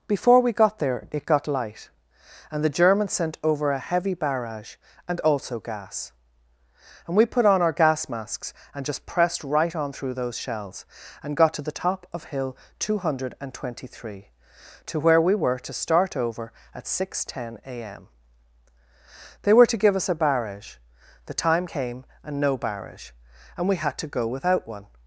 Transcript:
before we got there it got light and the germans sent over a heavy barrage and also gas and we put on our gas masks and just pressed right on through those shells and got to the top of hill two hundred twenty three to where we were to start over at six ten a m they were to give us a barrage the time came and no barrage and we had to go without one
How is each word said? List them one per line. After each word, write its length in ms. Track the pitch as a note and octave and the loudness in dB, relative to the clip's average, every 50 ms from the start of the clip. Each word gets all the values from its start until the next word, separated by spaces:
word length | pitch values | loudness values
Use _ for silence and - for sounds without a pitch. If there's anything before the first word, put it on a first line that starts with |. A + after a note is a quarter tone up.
| _ | _
before 340 | - G#3 F#3+ - B3 B3 B3+ | -2 -2 2 6 6 6 8
we 100 | B3 B3 | 6 4
got 280 | G#3 - A3 G#3 - - | 4 4 2 2 4 -2
there 280 | D#3 C3+ B2+ - - - | -2 -2 -2 -4 -6 -6
it 140 | - D3 _ | -8 -8 _
got 220 | - D#3+ C#3+ - | 2 2 2 2
light 420 | D3+ C#3+ C3 A#2 G#2+ G2+ - - - _ _ _ _ _ _ _ - - - - - | -2 -4 -4 -4 -6 -10 -16 -20 -20 _ _ _ _ _ _ _ -20 -20 -20 -16 -8
and 120 | D#3 D3+ D3+ | -4 0 0
the 60 | D#3 | 0
germans 440 | C#3+ - F3 F#3 G3 G#3 G#3 F#3+ - | 4 4 6 6 6 4 0 -2 -2
sent 240 | - E3+ D#3+ D#3 _ - | -2 -2 -4 -4 _ 0
over 280 | D#3 D#3 C#3+ D3 D3 | 0 0 2 0 0
a 80 | C#3 C3+ | -2 -2
heavy 340 | - - F3 F3+ F3+ G3 F3+ | -4 -2 -2 0 0 -2 -2
barrage 640 | - D#3+ C#3+ C3+ B2+ A#2+ A2+ A2+ G#2+ G#2 - - _ _ _ _ - _ | 0 0 0 0 -2 -4 -6 -8 -10 -12 -14 -20 _ _ _ _ -18 _
and 140 | - F3 E3 | -6 -6 0
also 380 | - D#3 D3 C3+ - - B2+ A2+ | 2 2 2 2 -2 -6 -8 -6
gas 520 | - - A2 G#2 G2 F#2+ - - - - _ _ _ _ _ _ _ _ _ _ _ _ _ _ _ - - - _ | -6 -6 -8 -8 -8 -10 -10 -12 -12 -12 _ _ _ _ _ _ _ _ _ _ _ _ _ _ _ -20 -20 -16 _
and 80 | - F3 | 0 4
we 100 | G3+ A#3 | 4 4
put 200 | A#3 - B3+ A3+ | 4 2 2 4
on 160 | G#3 G3 F#3 | 4 4 4
our 100 | F3 E3 | 2 0
gas 380 | D3 - E3 D#3 D#3 - - - | 2 4 4 4 4 2 -4 -8
masks 440 | B2 A2+ G#2+ - - - - - - - - - - | -8 -8 -8 -8 -10 -10 -10 -14 -16 -18 -20 -12 -10
and 100 | C#3+ C3 | -6 -6
just 200 | D3 C#3 - _ | -6 -6 -8 _
pressed 380 | - - F3+ E3+ E3+ - - - | -2 4 4 4 4 4 -6 -4
right 320 | C3+ D3 D3+ E3 E3+ E3 | 0 2 2 2 0 -2
on 180 | E3 D3 C#3+ | -4 -6 -6
through 240 | C3+ - C#3 C3 B2+ | -6 -6 -6 -4 -4
those 240 | B2+ B2 B2 A#2+ - | -2 -4 -4 -4 -6
shells 480 | - - A#2 A2 G#2 F#2+ - - - _ - - - - - - | -6 -6 -6 -6 -6 -8 -12 -14 -18 _ -20 -20 -20 -20 -18 -10
and 140 | - D3 D3 | -8 -6 4
got 160 | C#3 E3 D#3 - | 4 4 4 4
to 80 | - | -2
the 80 | C#3 D3+ | -6 -6
top 380 | - - - F3+ F#3+ F#3 - _ | -6 -2 -2 -2 -2 -2 -8 _
of 140 | - E3 - | -10 -10 -8
hill 300 | - - C3+ C3+ C3 B2+ - - - _ _ | -6 -4 -2 -2 -4 -6 -10 -20 -20 _ _
two 220 | - - G#3+ G3 | -2 -2 -2 0
hundred 340 | - E3 C#3 B2+ C3 B2 - _ C#3+ C3 | 2 0 0 0 -4 -6 -6 _ -10 -10
twenty 420 | - - - B2+ A#2+ - - B2 - | -8 -8 -8 -8 -6 -8 -12 -14 -14
three 340 | - - A2 G2+ F#2+ G2 _ _ _ _ _ _ - - - - - _ | -10 -10 -10 -10 -10 -14 _ _ _ _ _ _ -20 -20 -20 -20 -18 _
to 140 | - - D#3 | -6 -4 2
where 200 | C#3 E3 D#3+ E3 | 4 6 6 6
we 140 | D#3+ F3+ G#3 | 6 4 2
were 240 | G3+ D#3+ B2+ B2+ B2 | 2 2 0 0 0
to 160 | - - C3 | -4 -10 -8
start 420 | - - - D#3+ E3+ F#3+ - - | -8 0 2 4 4 4 2 0
over 360 | C#3 B2 A#2 A2+ - A2+ A2+ _ - - - | -2 -2 -2 -2 -6 -8 -10 _ -20 -20 -14
at 140 | - C3 - | -14 -12 -8
six 380 | - - - F#3+ F#3+ - - - | -8 -4 -4 -4 -4 -4 -10 -10
ten 340 | - - C#3 A#2+ A#2 A#2 G#2 _ | -8 -6 -6 -6 -6 -8 -12 _
a 160 | C3+ B2+ A#2+ | -10 -10 -8
m 260 | A2+ G#2 G2+ G2 F#2 _ _ _ _ _ _ _ _ _ _ _ _ _ _ _ _ _ _ _ _ - - - - - - _ | -8 -10 -12 -14 -18 _ _ _ _ _ _ _ _ _ _ _ _ _ _ _ _ _ _ _ _ -20 -20 -20 -20 -20 -20 _
they 120 | - G3+ G#3+ | 2 6 8
were 120 | A#3+ A#3+ | 8 8
to 120 | A3+ - G3 | 8 6 4
give 180 | G#3+ G#3 F#3+ | 4 4 4
us 120 | F#3+ - - | 2 -2 -2
a 60 | E3+ | -2
barrage 640 | D3+ D#3+ D3 C3+ B2+ A#2 G#2+ G2 G#2 - - - - _ _ _ _ _ - - _ _ | 0 2 2 2 0 -2 -4 -8 -10 -14 -16 -20 -20 _ _ _ _ _ -20 -20 _ _
the 80 | - D3 | -8 -8
time 320 | - - E3 D#3+ F3 F3+ | -2 0 2 0 0 -2
came 420 | F3 - D3+ B2+ B2 A#2+ B2+ C3 _ - - - | -4 -6 -6 -6 -6 -6 -10 -14 _ -20 -14 -10
and 180 | D3+ D3 C#3+ | -6 -2 0
no 160 | D3 C#3+ C3+ | 0 0 0
barrage 540 | B2 B2 A2+ G#2 G2+ G#2 G2 G2 G2+ - - - - - - - - - - - | 0 -2 -4 -4 -6 -10 -12 -14 -16 -18 -18 -20 -20 -20 -20 -20 -20 -20 -18 -8
and 140 | - F3 G3 | -4 0 0
we 80 | G3 | 0
had 200 | D#3 D3+ D3 - - | 0 -2 -4 -4 -4
to 80 | - | -10
go 200 | D3+ - C3 A#2 | -4 -2 -2 -2
without 400 | A2+ B2 C3+ - F3+ F#3 - - | -2 -4 -2 0 0 0 0 -2
one 200 | A#2+ A2 G2+ G2 - - - - | -8 -12 -12 -12 -18 -20 -20 -20